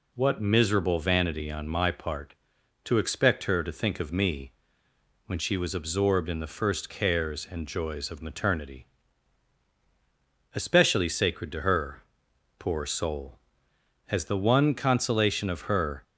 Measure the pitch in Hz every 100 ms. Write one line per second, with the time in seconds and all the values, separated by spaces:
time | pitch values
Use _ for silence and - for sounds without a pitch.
0 | _ - 135 101 104 110 107 104 90 85
1 | 80 90 87 76 76 76 76 82 90 82
2 | 85 73 73 _ _ _ _ _ - 113
3 | 98 - 131 113 - 90 82 - 110 90
4 | 76 87 98 71 67 _ _ _ _ _
5 | _ _ - 90 - 95 87 92 80 90
6 | 101 95 82 82 78 - 107 92 - -
7 | 98 85 80 76 - 87 78 90 80 73
8 | 71 76 80 - 104 82 69 65 - _
9 | _ _ _ _ _ _ _ _ _ _
10 | _ _ _ _ _ - - 175 175 104
11 | 87 - 92 - 82 78 90 87 71 71
12 | _ _ _ _ _ _ 95 78 73 -
13 | 82 73 67 - _ _ _ _ _ _
14 | - 101 - 98 101 131 147 131 135 123
15 | - 110 107 - 101 85 - 101 78 69
16 | _